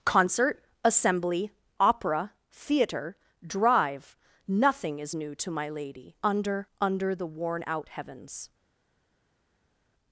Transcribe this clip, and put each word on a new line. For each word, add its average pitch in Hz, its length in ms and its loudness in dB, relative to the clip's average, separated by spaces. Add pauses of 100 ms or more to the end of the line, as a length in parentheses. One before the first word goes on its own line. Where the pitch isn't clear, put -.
Concert, - 580 2 (200)
assembly, 180 680 2 (280)
opera, 196 520 2 (200)
theatre, 196 640 -2 (300)
drive, 190 720 0 (300)
nothing 196 500 2
is 147 180 -8
new 151 220 -6
to - 160 -6
my 151 160 -4
Lady 147 560 -10
under 202 440 0 (120)
under 190 340 0
the 180 120 -4
worn 165 420 -4
out 160 220 -6
heavens. 139 600 -12 (1600)